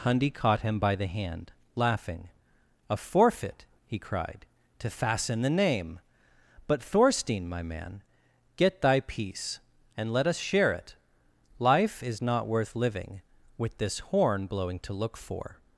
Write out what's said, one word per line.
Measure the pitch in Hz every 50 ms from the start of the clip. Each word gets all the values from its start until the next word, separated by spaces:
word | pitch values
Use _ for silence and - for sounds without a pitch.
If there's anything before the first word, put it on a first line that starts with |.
| -
Hundi | 123 123 127 139 143 -
caught | - - 113 107 -
him | - 110 110 104
by | 101 101 101
the | 95 101
hand, | 92 85 110 98 87 82 85 90 - - _ _ _ _
laughing. | 120 120 120 113 98 - - 85 85 87 87 _ _ _ _ _ _ _ _ _ _ _ _
"A | 107
forfeit," | - - - - 175 226 240 - - - 98 - - - _ _ _ _
he | _ - 101
cried, | - - 110 90 82 - - - - _ _ _ _ _ _ _
"to | - 113
fasten | - - 127 113 113 110 - - 117 113
the | 123 135
name! | 156 185 202 180 131 98 85 82 82 85 _ _ _ _ _ _ _ _ _ _ _ - -
But | - 151 139 -
Thorstein, | - - 202 240 269 247 - - - 117 98 87 85
my | 87 87 85
man, | 82 82 80 85 90 95 101 _ _ _ _ _ _ _ _ _ _ _
get | - 175 190 - _
thy | - 135 135 135
peace, | - - - - 107 92 - - - - - - _ _ _ _ _ _ _
and | - 110 113 113
let | 127 139
us | 170 165
share | - - - - 196 196 123 85
it. | 85 - - - _ _ _ _ _ _ _ _ _ _ _ - -
Life | 120 123 139 165 214 214 - - 127
is | 127 113 107
not | 123 120 120 117 110
worth | 107 113 113 110 - -
living, | 117 120 123 107 90 - - 98 95 _ _ - _ _ - -
with | - 120 113 - -
this | 110 101 - -
horn | - - - 202 185 127 104 98 95
blowing | 92 104 98 92 90 90 90
to | - - 101
look | 95 110 117 -
for." | - - - 95 90 - - - - _ _ _